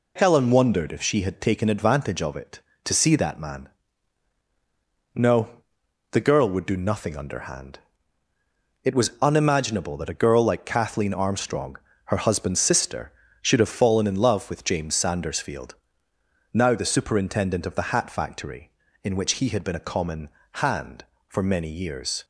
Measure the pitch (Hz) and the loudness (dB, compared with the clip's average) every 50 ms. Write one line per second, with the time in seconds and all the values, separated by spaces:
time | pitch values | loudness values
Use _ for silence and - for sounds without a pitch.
0 | _ _ _ - 202 185 165 143 127 120 123 131 127 123 98 90 78 71 - - | _ _ _ 2 4 6 6 6 6 6 6 6 6 6 2 0 -2 -4 -8 -6
1 | - - - 107 92 95 85 - - 117 107 - 110 107 107 101 - 110 127 143 | -4 -2 -2 0 -2 -2 -6 -2 0 0 0 2 2 0 0 2 2 2 2 2
2 | - - 92 - 85 76 69 71 - _ - - _ _ _ _ _ - - - | 0 -2 -4 -4 -4 -6 -6 -8 -12 _ -20 -20 _ _ _ _ _ -2 0 2
3 | - 156 160 120 95 80 - - 80 73 69 67 67 - _ _ _ _ _ _ | 4 2 2 2 0 -2 -4 -6 -10 -10 -10 -12 -14 -18 _ _ _ _ _ _
4 | _ _ _ _ _ _ _ _ _ _ _ _ _ _ _ _ _ _ _ _ | _ _ _ _ _ _ _ _ _ _ _ _ _ _ _ _ _ _ _ _
5 | _ _ _ 123 120 120 120 117 110 - - _ _ _ _ _ _ _ _ _ | _ _ _ 2 4 6 6 4 2 -2 -10 _ _ _ _ _ _ _ _ _
6 | _ _ - 120 110 - 147 151 131 101 92 92 85 - 98 92 90 104 104 - | _ _ 0 2 4 6 6 6 4 4 2 -2 -2 -2 -4 -2 0 -2 -2 -2
7 | - 87 76 71 71 71 67 64 - - 67 67 67 67 - - _ _ _ _ | -4 -8 -8 -8 -10 -8 -10 -10 -10 -10 -12 -12 -14 -16 -20 -20 _ _ _ _
8 | _ _ _ _ _ _ _ _ _ _ _ _ _ _ _ _ _ 131 131 131 | _ _ _ _ _ _ _ _ _ _ _ _ _ _ _ _ _ 0 2 2
9 | 113 - - - 131 143 147 151 151 147 143 139 131 - 113 98 80 - 73 73 | 0 0 0 0 2 4 4 4 4 4 2 2 0 -2 -4 -4 -4 -6 -8 -8
10 | 78 87 87 _ - 117 113 117 120 107 90 - - - - 120 113 - - 117 | -8 -8 -2 _ 4 6 6 6 4 4 0 -2 -6 -2 -2 -2 -2 0 -2 -2
11 | 104 101 95 92 95 98 98 - - - - 71 67 65 65 - _ _ _ _ | -2 -2 -2 -2 -2 -2 -2 -4 -6 -6 -6 -8 -6 -10 -14 -18 _ _ _ _
12 | _ - 104 92 - 117 104 - - 98 92 - - - 175 - - - - 58 | _ -2 -2 0 2 0 0 0 -2 -2 -2 0 2 2 2 0 0 -2 -8 -12
13 | 57 - _ _ _ _ _ _ - - - 117 107 - - - 127 117 110 110 | -12 -14 _ _ _ _ _ _ -2 0 2 4 2 2 2 2 4 4 4 2
14 | 107 104 95 95 110 123 110 95 - - 87 - - - 98 80 78 80 - - | 2 0 0 2 2 2 2 0 -4 -8 -12 -8 -4 -4 -4 -4 -2 -4 -4 -2
15 | - 90 87 90 80 78 73 - - - 71 67 64 - - _ _ _ _ _ | 0 0 -2 -2 -4 -4 -6 -6 -8 -8 -12 -12 -14 -16 -20 _ _ _ _ _
16 | _ _ _ _ _ _ _ _ _ _ - 110 123 123 120 98 98 - - 139 | _ _ _ _ _ _ _ _ _ _ 0 2 2 2 2 0 -2 -2 -2 -2
17 | - - 117 104 95 90 - 110 98 95 95 90 82 98 - - 98 - - 120 | -2 0 0 0 0 0 -2 -2 -2 -2 -2 -4 -6 -4 -6 -6 -4 -2 -2 -2
18 | - - - - 80 71 - - - 73 64 62 - _ _ _ _ _ _ _ | -2 -2 -6 -6 -6 -6 -8 -12 -12 -12 -14 -16 -18 _ _ _ _ _ _ _
19 | _ 101 92 95 92 - - - 135 123 110 101 85 98 85 85 - - - 101 | _ -4 -4 -2 -2 -2 -2 -2 -2 -2 -2 -4 -4 -4 -6 -6 -8 -6 -4 -4
20 | 87 85 80 80 78 - _ _ _ _ - - - 139 113 80 - - - - | -4 -4 -6 -8 -10 -14 _ _ _ _ -6 -2 -2 -2 -2 -4 -8 -12 -18 -20
21 | - _ _ _ _ _ - 104 95 98 98 87 80 78 78 85 92 82 71 65 | -20 _ _ _ _ _ -4 -2 0 0 0 -2 -2 -6 -8 -8 -8 -8 -8 -8
22 | 64 - - - - | -8 -8 -10 -8 -10